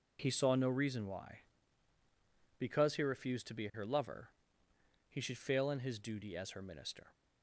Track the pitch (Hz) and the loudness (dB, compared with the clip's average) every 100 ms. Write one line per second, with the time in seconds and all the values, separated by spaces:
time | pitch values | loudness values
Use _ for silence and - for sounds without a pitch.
0 | _ - 139 - 135 131 127 127 139 127 | _ -2 0 4 6 6 4 2 0 0
1 | 98 92 - - - _ _ _ _ _ | -4 -6 -8 -16 -20 _ _ _ _ _
2 | _ _ _ _ _ _ 123 - 147 - | _ _ _ _ _ _ 0 4 4 4
3 | 143 127 127 123 - 113 104 113 104 143 | 0 0 -2 -2 -4 -6 -6 -4 0 0
4 | 113 - 120 _ _ _ _ _ _ _ | 0 -8 -14 _ _ _ _ _ _ _
5 | _ 143 123 120 - 135 139 143 131 110 | _ -6 -6 -6 2 2 4 0 -2 -4
6 | 113 107 104 85 95 98 95 76 - - | -4 -6 -4 -6 -6 -8 -10 -10 -10 -12
7 | - _ _ _ | -18 _ _ _